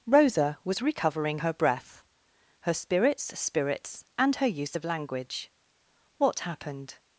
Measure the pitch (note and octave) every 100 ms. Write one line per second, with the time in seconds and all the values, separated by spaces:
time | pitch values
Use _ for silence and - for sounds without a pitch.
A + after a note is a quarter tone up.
0 | - C#4+ C#4+ E3+ D3 D3+ F3+ F#3+ C4 -
1 | D#3+ D3+ D3+ D3+ E3 D#3+ D#3 B2+ - -
2 | _ _ _ _ _ _ - E3+ - F3+
3 | B3 C#4+ - E3 - D#3 C#3+ - - -
4 | _ - C4+ C4 C4 D3+ D3 D#3+ E3 D#3+
5 | D3 C3 B2+ - - _ _ _ _ _
6 | _ _ C#4 - F3+ D#3+ - C#3 C3+ -
7 | _